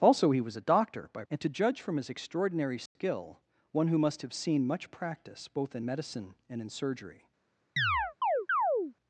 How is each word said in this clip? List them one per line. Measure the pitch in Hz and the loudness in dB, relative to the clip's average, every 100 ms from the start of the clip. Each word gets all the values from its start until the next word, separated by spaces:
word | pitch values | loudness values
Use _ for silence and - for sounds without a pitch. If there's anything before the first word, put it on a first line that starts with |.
Also | 196 269 170 | 8 8 6
he | 131 | 4
was | 113 107 | 0 -6
a | |
doctor | 98 180 220 113 76 | 4 4 4 -6 -10
by | - 107 | -12 -8
and | 147 | -4
to | 160 | -4
judge | 139 220 254 | 2 0 0
from | - 151 | -4 -4
his | 123 | -4
extraordinary | 123 - 165 196 165 139 123 | -10 -6 -2 0 0 -2 -4
skill, | - _ 185 117 82 90 _ _ _ | -10 _ -4 -4 -8 -16 _ _ _
one | 151 165 | 0 2
who | 160 | 4
must | 151 - | 2 0
have | 131 | -10
seen | - - 151 127 | -6 0 2 2
much | 170 - | -2 -6
practice | - 170 160 - 101 - | -10 -8 -8 -14 -16 -8
both | 147 139 120 | -6 -6 -6
in | |
medicine | 120 139 151 127 95 - _ | -6 -6 -6 -10 -10 -18 _
and | 120 | -8
in | 107 | -8
surgery. | - 139 127 95 85 _ _ _ _ _ - 1077 1077 784 605 855 571 381 1077 807 508 320 233 | -4 -4 -4 -10 -18 _ _ _ _ _ -2 0 0 -2 -2 0 0 0 2 2 2 -2 -8